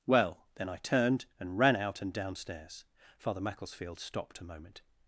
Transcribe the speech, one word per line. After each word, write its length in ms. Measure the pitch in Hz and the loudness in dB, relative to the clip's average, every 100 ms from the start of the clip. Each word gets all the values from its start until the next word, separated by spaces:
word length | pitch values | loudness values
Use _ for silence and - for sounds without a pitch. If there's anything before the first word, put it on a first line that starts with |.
Well, 420 | - 127 92 82 _ | 6 6 6 -2 _
then 140 | - 95 | -6 -6
I 80 | 87 | -4
turned 480 | - 135 120 127 - _ | 2 4 4 2 -2 _
and 200 | 92 92 | -6 4
ran 180 | 135 110 | 6 6
out 240 | 101 - | 0 -4
and 120 | 98 | -6
downstairs." 720 | 104 95 92 - 82 78 - - _ - _ | -4 -6 -6 -8 -10 -12 -18 -20 _ -20 _
Father 240 | 117 95 | -4 -2
Macclesfield 580 | 101 101 95 - 87 85 | -4 -4 -12 -8 -10 -8
stopped 400 | - 107 85 - | -8 -8 -8 -12
a 60 | |
moment. 360 | 85 80 85 - _ _ | -12 -12 -14 -20 _ _